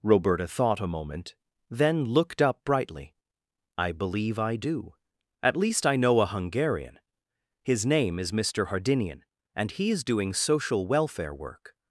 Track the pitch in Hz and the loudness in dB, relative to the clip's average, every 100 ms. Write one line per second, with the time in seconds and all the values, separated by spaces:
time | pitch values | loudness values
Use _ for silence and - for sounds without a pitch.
0 | 110 104 95 87 87 - 120 104 92 80 | 6 6 6 0 -2 0 0 0 -2 -6
1 | 76 76 87 _ _ _ _ 117 151 165 | -8 -10 -12 _ _ _ _ 0 2 2
2 | 123 135 170 - 139 - - 135 123 - | 2 2 0 2 0 0 -2 -2 -2 -10
3 | - _ _ _ _ _ _ - 87 82 | -14 _ _ _ _ _ _ -2 -2 0
4 | 95 104 107 110 110 113 135 156 - _ | -2 0 -2 -2 -2 -2 -4 -6 -8 _
5 | _ _ _ _ 127 156 214 220 151 135 | _ _ _ _ 0 2 0 0 2 4
6 | 123 117 101 104 90 110 156 87 62 - | 4 4 4 0 -4 -2 -2 -2 -6 -16
7 | _ _ _ _ _ _ - 120 117 156 | _ _ _ _ _ _ -2 0 2 2
8 | 107 85 90 107 107 - 95 98 101 135 | 2 -2 -2 -2 -2 -2 -2 -2 0 0
9 | 92 65 _ _ _ - 107 - 202 202 | 0 -6 _ _ _ -6 -4 -2 -2 0
10 | 127 110 95 95 - 151 - 110 92 143 | 0 0 0 -2 0 0 0 -2 0 0
11 | 156 - 78 73 71 - - _ _ | 0 -4 -8 -8 -12 -14 -20 _ _